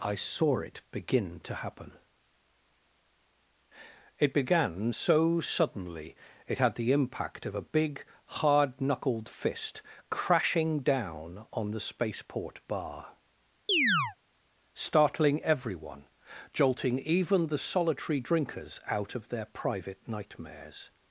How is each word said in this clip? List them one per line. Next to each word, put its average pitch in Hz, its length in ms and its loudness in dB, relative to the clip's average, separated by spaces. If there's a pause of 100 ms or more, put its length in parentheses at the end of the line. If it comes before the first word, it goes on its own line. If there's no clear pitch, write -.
I 104 140 -2
saw 135 460 2
it - 280 -10
begin 92 520 -2
to - 140 -8
happen. - 380 -10 (2250)
It 139 160 2
began 120 600 2
so 165 500 2
suddenly 87 760 -4 (320)
it 110 100 0
had 120 180 4
the 120 180 2
impact - 520 -2
of 98 80 -4
a 101 80 -4
big, 151 440 -2 (200)
hard 147 540 2
knuckled 127 480 0
fist - 540 -4 (280)
crashing 160 720 2
down 92 680 -2
on 104 200 -2
the 107 100 -4
spaceport - 840 -6
bar, 78 500 -6 (1600)
startling 151 680 4
everyone, 90 640 -2 (440)
jolting 131 460 4
even 170 480 2
the 151 120 0
solitary 160 600 0
drinkers 127 680 -2
out 104 280 -2
of 113 140 -6
their 113 160 -4
private 98 640 -4
nightmares. 78 840 -10 (200)